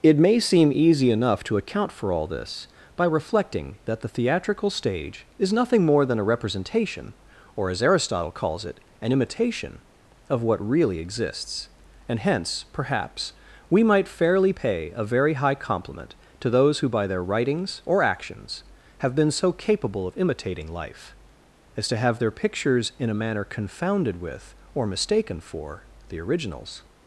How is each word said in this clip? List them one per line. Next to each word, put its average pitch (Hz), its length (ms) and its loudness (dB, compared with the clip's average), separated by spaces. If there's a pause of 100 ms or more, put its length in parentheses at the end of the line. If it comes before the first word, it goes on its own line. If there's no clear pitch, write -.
It 156 140 8
may 196 220 6
seem 165 320 6
easy 143 400 6
enough 113 340 2
to 107 140 0
account 196 340 -4
for - 180 -4
all 80 160 0
this, - 420 -10 (280)
by 175 80 0
reflecting 147 800 -2
that 110 160 -4
the 113 80 -8
theatrical 180 640 0
stage - 580 -6 (100)
is 190 140 0
nothing 233 320 4
more 143 220 6
than 123 120 0
a 104 60 0
representation, 104 920 -2 (400)
or, 110 160 -2
as 92 120 -2
Aristotle 113 500 2
calls 87 320 -4
it, - 160 -12 (220)
an 117 100 0
imitation - 720 -2 (480)
of 123 120 0
what 110 240 0
really 117 340 2
exists; 95 680 -8 (400)
and 117 120 -2
hence, 135 520 -2
perhaps, - 640 -6 (340)
we 214 160 6
might 202 240 4
fairly 190 460 2
pay 87 400 -2
a 113 120 -4
very 131 300 2
high 139 220 0
compliment - 580 -6 (280)
to 127 80 0
those 139 280 4
who 135 120 0
by 104 180 0
their 92 160 -2
writings 131 600 -2
or 180 200 2
actions - 600 -6 (360)
have 131 160 -2
been 151 160 4
so 180 200 0
capable 107 540 -2
of 92 100 -6
imitating 92 560 -4
life, - 440 -12 (600)
as - 120 -4
to 117 100 -2
have 120 220 2
their 113 100 2
pictures 127 680 0
in 117 100 -2
a 104 80 -2
manner 110 260 -2
confounded 113 800 -4
with, 71 320 -12 (220)
or 127 100 0
mistaken 104 540 -2
for, 76 480 -12 (220)
the 82 100 -8
originals. 110 640 -6 (220)